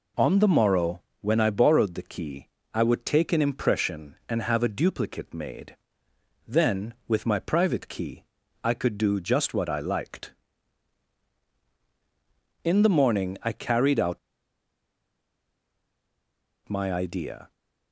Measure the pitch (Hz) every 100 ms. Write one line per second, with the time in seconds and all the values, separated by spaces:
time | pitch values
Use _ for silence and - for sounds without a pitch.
0 | _ - 123 196 202 147 107 92 85 87
1 | _ _ 101 110 110 104 131 156 101 87
2 | - - 78 69 - _ _ 110 117 120
3 | - 147 170 160 143 135 - 98 - 78
4 | 73 - - 117 107 117 117 104 180 -
5 | 107 - - 82 73 57 - - _ _
6 | _ _ _ _ - 131 151 98 107 -
7 | - 110 113 101 - 160 185 120 - -
8 | 80 65 _ _ _ _ 117 123 120 104
9 | 107 101 87 127 - 107 82 73 76 95
10 | 60 - - _ _ _ _ _ _ _
11 | _ _ _ _ _ _ _ _ _ _
12 | _ _ _ _ _ _ 165 196 208 165
13 | 131 104 92 95 113 - - 120 139 123
14 | 87 87 _ _ _ _ _ _ _ _
15 | _ _ _ _ _ _ _ _ _ _
16 | _ _ _ _ _ _ _ 101 98 90
17 | 92 92 69 53 - _ _ _ _